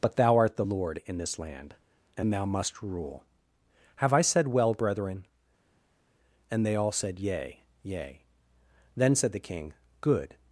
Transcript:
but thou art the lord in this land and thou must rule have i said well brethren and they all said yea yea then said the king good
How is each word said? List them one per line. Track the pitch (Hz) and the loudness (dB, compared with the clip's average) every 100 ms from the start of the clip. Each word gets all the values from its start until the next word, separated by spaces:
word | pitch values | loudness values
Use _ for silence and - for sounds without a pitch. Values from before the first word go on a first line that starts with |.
but | 110 | 0
thou | - 120 | 4 6
art | 117 110 - | 6 4 2
the | |
lord | 98 98 87 78 | -2 -2 -4 -6
in | - 87 | -8 -6
this | 85 - | -6 -8
land | 78 67 73 - _ _ _ - | -10 -12 -16 -20 _ _ _ -4
and | 110 | -2
thou | 101 | 0
must | 98 98 98 - | 0 -2 -4 -8
rule | 104 90 76 67 _ _ _ _ _ _ _ - | -8 -8 -8 -12 _ _ _ _ _ _ _ -2
have | 139 | 2
i | 139 | 4
said | 175 170 143 | 4 2 2
well | 123 113 | 4 4
brethren | 110 110 101 98 95 92 _ _ _ _ _ _ _ _ _ _ _ _ | 2 -2 -2 -4 -8 -14 _ _ _ _ _ _ _ _ _ _ _ _
and | 113 | -2
they | 107 | 0
all | 107 104 | 0 -2
said | - 101 90 | -2 -6 -4
yea | 98 87 65 - _ _ | -4 -4 -8 -14 _ _
yea | 98 92 69 67 _ _ _ _ _ _ _ | -10 -8 -10 -14 _ _ _ _ _ _ _
then | - 131 | 0 2
said | 139 123 | 4 0
the | 101 | -2
king | - 87 76 - _ _ | -8 -10 -10 -16 _ _
good | 151 113 71 - _ | 0 0 -2 -16 _